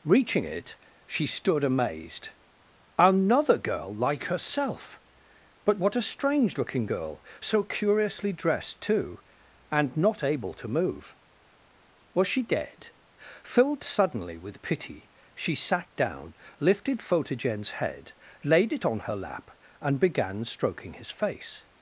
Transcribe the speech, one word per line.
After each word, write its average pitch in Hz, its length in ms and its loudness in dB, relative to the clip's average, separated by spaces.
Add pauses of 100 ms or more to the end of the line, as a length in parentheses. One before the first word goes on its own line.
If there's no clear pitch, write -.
Reaching 170 420 4
it, 80 320 -8 (280)
she - 220 -4
stood 151 360 0
amazed. 117 680 -2 (680)
Another 190 600 6
girl 95 340 -4
like 123 320 -2
herself! - 760 -4 (640)
But 208 140 4
what 196 180 0
a 247 60 2
strange 277 560 0
looking 120 300 0
girl! 80 360 -4 (200)
so 208 240 0
curiously 208 680 0
dressed 156 500 -2
too! 165 380 -2 (540)
and 147 240 2
not 190 260 2
able 135 300 -2
to - 160 -10
move! 139 480 -4 (960)
Was 185 140 4
she 262 160 0
dead? - 480 -4 (520)
Filled 277 400 4
suddenly 87 540 0
with 95 240 -12
pity, - 480 -6 (260)
she - 180 -4
sat - 440 -2
down, 82 360 -2 (260)
lifted 202 400 2
Photogen's 123 720 -2 (100)
head, 107 320 -6 (280)
laid 170 300 4
it 269 140 -4
on 113 140 0
her 107 180 -4
lap, 80 340 -10 (300)
and 139 180 0
began 110 460 0
stroking - 480 -4
his - 160 -14
face. - 560 -6 (160)